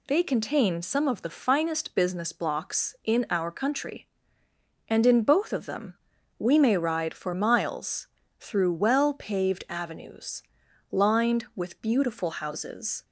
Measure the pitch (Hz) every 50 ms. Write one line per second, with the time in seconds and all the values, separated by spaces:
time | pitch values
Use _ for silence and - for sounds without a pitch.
0 | _ - 277 339 349 - 277 226 220 - 302 302 240 190 170 170 170 - - 277
1 | 311 294 233 - - 165 - - - - 262 294 320 330 311 - - - _ 202
2 | 180 180 180 175 170 - - _ 170 160 151 151 190 _ - - - - - _
3 | _ 220 220 240 240 - 180 170 165 170 165 - 262 285 285 - - - - -
4 | - _ _ _ _ _ _ _ _ _ _ _ _ _ _ _ _ _ 226 226
5 | 226 247 240 240 220 247 302 381 427 - 233 165 - - 143 - - 180 - _
6 | _ _ _ _ _ _ _ _ 208 233 285 311 294 247 208 175 165 165 160 160
7 | 160 160 - - - 180 175 180 202 226 240 214 165 131 - - 202 - - -
8 | - _ _ _ _ _ _ _ - - - 202 185 180 170 156 190 220 254 277
9 | 285 294 285 277 - - 214 190 190 190 190 - - - 175 175 175 156 160 -
10 | - - - - - - - - _ _ _ _ _ _ _ _ _ _ - 190
11 | 196 208 220 226 233 233 233 233 226 - _ 202 175 175 - _ - 214 233 262
12 | 277 247 214 - 190 165 - - 151 151 151 - - - - 92 - - - -
13 | _ _